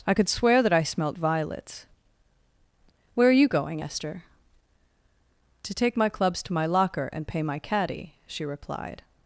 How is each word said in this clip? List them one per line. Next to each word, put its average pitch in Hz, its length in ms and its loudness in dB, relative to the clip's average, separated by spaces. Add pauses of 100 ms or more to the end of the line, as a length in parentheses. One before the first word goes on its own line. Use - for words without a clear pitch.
I 196 80 2
could 190 160 4
swear 240 340 4
that 208 100 4
I 165 120 4
smelt - 320 -2
violets. 160 680 -4 (1300)
Where 247 140 6
are 262 100 6
you 285 100 6
going, 151 340 -2
Esther?" 156 440 -10 (1400)
"To - 100 -12
take 240 240 0
my 220 140 2
clubs 185 320 0
to - 100 -8
my 160 140 0
locker 175 480 0
and 156 120 -8
pay 160 140 -4
my 151 180 -4
caddy," - 540 -4 (140)
she - 180 -10
replied. - 600 -10 (200)